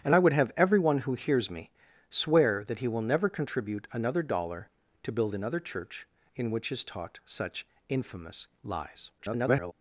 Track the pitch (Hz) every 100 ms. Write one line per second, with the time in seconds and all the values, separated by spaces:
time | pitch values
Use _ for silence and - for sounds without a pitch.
0 | 143 175 175 143 135 - 185 208 160 143
1 | 135 127 - 131 104 85 - _ _ _
2 | _ - - 160 127 101 104 110 123 113
3 | 110 156 196 - 147 131 104 104 - 120
4 | 117 165 151 95 85 87 104 _ _ _
5 | - 117 107 98 107 123 - 95 87 -
6 | - _ _ - 120 110 - 123 - -
7 | 85 - - - 90 - - _ _ 135
8 | 120 92 82 - - _ - 87 71 -
9 | - _ 101 120 127 135 87 -